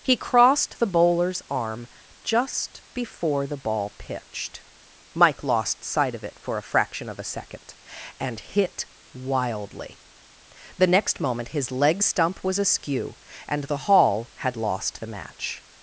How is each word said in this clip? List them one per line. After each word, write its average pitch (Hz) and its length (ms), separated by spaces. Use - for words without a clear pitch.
He 254 140
crossed 247 600
the 233 80
bowler's 175 600
arm 120 380
just - 580
before 151 520
the 139 120
ball 110 400
pitched. - 640
Mike 165 300
lost 120 400
sight 135 320
of 110 80
it - 160
for 113 180
a 107 60
fraction 117 460
of 104 100
a 101 40
second, - 520
and 123 200
hit - 460
wildly. 123 840
The 175 100
next 180 320
moment 120 300
his 143 220
leg 147 320
stump 180 440
was 185 140
askew; 139 580
and 143 180
the 139 240
Hall 120 460
had 123 220
lost 101 440
the 110 60
match. - 580